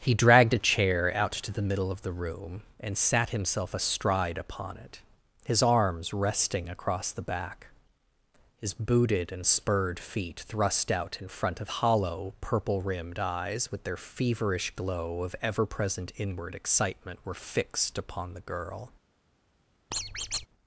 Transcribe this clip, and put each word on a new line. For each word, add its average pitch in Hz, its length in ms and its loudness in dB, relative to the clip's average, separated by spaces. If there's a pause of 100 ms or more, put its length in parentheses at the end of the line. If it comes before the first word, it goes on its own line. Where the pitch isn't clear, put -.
He 123 140 4
dragged 120 400 10
a 107 40 2
chair 90 540 2
out 104 180 0
to - 200 -8
the 104 100 -4
middle 95 300 0
of 95 100 -6
the 95 100 -4
room 90 520 -6 (160)
and 104 180 -4
sat 117 320 2
himself 101 460 -2
astride 92 640 0
upon 95 380 -10
it, - 260 -18 (420)
his 117 160 4
arms 101 500 4
resting 98 560 0
across 90 440 -4
the - 100 -8
back, 87 460 -6 (920)
his 104 160 -4
booted 110 580 2
and 92 140 -8
spurred 95 540 2
feet 87 400 -6
thrust - 520 0
out 90 300 -2
in 95 60 -10
front - 340 -4
of 107 100 -8
hollow, 95 760 0
purple 104 420 0
rimmed 90 360 -4
eyes 92 520 -4
with - 140 -8
their 92 120 -4
feverish 110 760 -2
glow 87 480 -4
of 90 180 -4
ever 113 240 0
present 98 520 -4
inward 87 360 -6
excitement - 720 -2
were 92 100 -6
fixed - 600 -4
upon 90 380 -8
the 90 60 -12
girl. 90 500 -8 (1800)